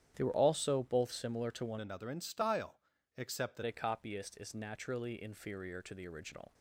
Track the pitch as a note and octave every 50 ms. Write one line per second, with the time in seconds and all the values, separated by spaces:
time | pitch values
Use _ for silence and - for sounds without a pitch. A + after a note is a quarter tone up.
0 | _ _ - - C3+ B2 - - C3 D3+ D#3+ - - - C#3 C3 B2 - B2 B2
1 | B2 A#2 - - - A#2 A#2 A#2 A#2+ A#2 - - B2+ A2+ A2 G#2+ G#2+ G2+ G2 F2+
2 | G#2+ A#2 C#3+ F3 - - - - G#3+ A3 A3 F3+ G2 - - _ _ _ _ _
3 | _ _ _ - B2+ - - - B2+ A#2 - - A2 A#2 - - - A2+ A2+ -
4 | - A2+ G2+ G2 G2 - - - G#2 - - A2 G#2+ G#2+ A2 - - - B2+ A#2+
5 | A#2+ A#2+ A#2 - - G#2+ G#2 - - A2 G2+ F#2+ F#2 F#2 F2+ F2+ - - G2+ F#2+
6 | F2+ F2 D#2+ D2+ F2+ - D#2 - G1+ - _ -